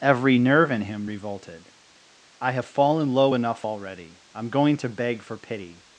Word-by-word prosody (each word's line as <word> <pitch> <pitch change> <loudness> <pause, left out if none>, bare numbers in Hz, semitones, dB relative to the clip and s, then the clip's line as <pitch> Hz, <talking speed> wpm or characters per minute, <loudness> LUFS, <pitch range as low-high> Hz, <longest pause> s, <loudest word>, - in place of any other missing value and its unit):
Every 135 -2 +4
nerve 145 +5 +5
in 115 -4 -1
him 105 0 -8
revolted. 100 -5 -12 0.7
"I 130 0 -1
have 125 -2 -4
fallen 145 -1 +1
low 135 0 +4
enough 115 -2 -2
already. 95 -5 -10
I'm 110 +2 -9
going 145 +4 +3
to 130 -3 -6
beg 120 -1 -5
for 110 - -12
pity. 90 -7 -13
115 Hz, 170 wpm, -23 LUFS, 105-135 Hz, 0.7 s, nerve